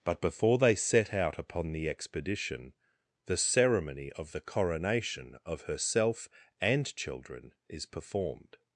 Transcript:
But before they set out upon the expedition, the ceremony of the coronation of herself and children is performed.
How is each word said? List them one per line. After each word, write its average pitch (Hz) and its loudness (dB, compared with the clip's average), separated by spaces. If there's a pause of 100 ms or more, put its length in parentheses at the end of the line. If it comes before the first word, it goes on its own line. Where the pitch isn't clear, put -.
But 87 0
before 110 4
they 120 6
set - 4
out 92 0
upon 82 -4
the 78 -2
expedition, 76 -6 (520)
the 90 0
ceremony 82 2
of 78 -12
the - -6
coronation 85 -2
of 82 -6
herself 110 0 (320)
and 127 2
children - -10 (140)
is - -10
performed. 80 -6 (180)